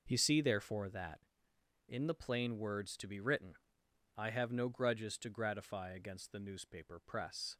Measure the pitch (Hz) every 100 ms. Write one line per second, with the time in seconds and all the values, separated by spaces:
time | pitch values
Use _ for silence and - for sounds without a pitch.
0 | - 123 - 151 143 104 - 107 98 98
1 | 85 78 _ _ _ _ _ _ - 123
2 | 151 165 - 120 120 110 107 104 101 -
3 | 101 101 110 143 92 - _ _ _ _
4 | _ - 110 120 120 123 123 120 123 113
5 | 110 - 117 104 110 101 - 101 92 92
6 | 98 92 - 104 101 95 - 87 80 85
7 | - 113 87 - -